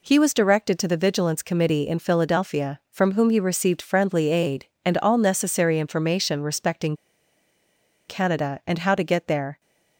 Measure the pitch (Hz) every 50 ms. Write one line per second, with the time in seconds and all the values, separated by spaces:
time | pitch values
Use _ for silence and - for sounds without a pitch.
0 | _ - 277 294 302 285 - 247 208 190 202 214 _ - 190 - - 170 175 160
1 | 185 196 190 - 180 170 160 - - - 185 170 165 160 156 147 143 - 165 165
2 | - - 175 170 165 147 170 175 190 - - 147 143 139 147 - _ _ _ -
3 | 190 196 190 214 226 233 226 220 185 185 175 - - 185 175 - - - - 190
4 | 202 190 185 170 156 147 165 170 170 151 139 131 - _ _ _ _ 180 175 -
5 | - 202 233 240 214 190 190 - - 185 - - 170 165 160 156 151 147 - 160
6 | 156 156 170 190 - - 160 143 147 151 147 - - 170 160 _ - 156 151 -
7 | _ _ _ _ _ _ _ _ _ _ _ _ _ _ _ _ _ _ _ _
8 | _ - - - 185 180 165 151 151 143 139 - _ - 175 165 170 196 196 196
9 | 175 - 180 175 _ - 156 147 139 139 151 _ _ _ _ _ _ _ _